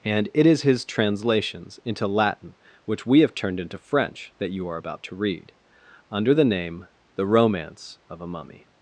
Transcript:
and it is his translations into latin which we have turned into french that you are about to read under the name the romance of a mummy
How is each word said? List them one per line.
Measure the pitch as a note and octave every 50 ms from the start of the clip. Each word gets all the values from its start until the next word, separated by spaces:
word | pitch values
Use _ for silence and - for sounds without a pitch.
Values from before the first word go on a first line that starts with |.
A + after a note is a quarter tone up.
| _
and | G#2+ G#2+ G#2+ G#2 - -
it | D3+ D3+
is | D#3+ D#3+ C3+ -
his | C#3+ C3 A#2+ -
translations | - - - A2 G#2 G2+ G2 G#2+ A#2+ A2+ G#2+ G2 - - F2 F2 F#2 - - _
into | A#2 G#2+ - A#2
latin | G2 G2 G#2+ G#2+ G#2 F#2 _ - F2 - _ _ - _ _ _
which | - A2 - -
we | A#2 C3 D3+
have | D#3 B2+ -
turned | - - G2 F#2 F#2
into | F2+ D#2+ -
french | F#2 _ _ - C#3+ A2+ E2 - - - - _ _
that | G2+ F2+
you | F#2+ F#2+ F2+
are | F2 E2
about | E2 D#2 E2 D2+ D#2 -
to | - F#2
read | F#2 G#2 G#2 F2 - - - _ _ _ _ _ _ _ - - - _ _
under | G#2+ G2+ G#2+ A#2+
the | C#3+ D#3+ D3+
name | B2 G2+ F2+ F2 E2+ E2 F2 F#2+ - _ _ _ _ _
the | - G2
romance | G2 G#2+ A2+ A#2 A2+ G2+ F2 D#2 D#2+ - - - - - _ _ _
of | E2+ E2
a | F2
mummy | E2+ F2 E2 C#2+ A#1+ - - - _ _ _